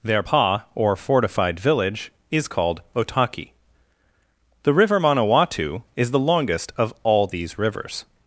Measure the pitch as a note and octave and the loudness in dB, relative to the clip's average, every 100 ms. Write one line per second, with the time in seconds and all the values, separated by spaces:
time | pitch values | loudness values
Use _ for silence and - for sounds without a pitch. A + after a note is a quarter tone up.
0 | A2 G#2+ - D3+ G2+ G2+ - - G#2+ F#2+ | 0 -2 2 2 2 0 -6 -2 0 0
1 | - C3+ A#2 - F2+ E2+ A#2 D3 F#2+ G#2+ | 2 2 2 0 -2 0 0 0 -2 -6
2 | - _ _ D#3 D3 - E2+ E2 _ A#2+ | -14 _ _ -4 -2 -2 -2 -2 _ -6
3 | A2+ C3 B2 - - _ _ _ _ _ | -2 -2 -2 -4 -16 _ _ _ _ _
4 | _ _ _ _ _ _ - D3 G#3+ G3+ | _ _ _ _ _ _ 0 2 4 4
5 | D#3 C3+ G#2+ B2+ E3+ - D2+ F2+ - - | 2 2 4 4 2 -2 -6 -8 -10 -4
6 | A#2+ C3+ C#3 E3+ C3 A2+ - - A2 - | 0 0 2 0 0 -4 -6 -4 -4 -2
7 | A2 G#2+ G2 F2 E2+ - G#2+ G2+ - - | 0 2 2 -4 -8 -4 -4 -4 -12 -14
8 | - _ | -16 _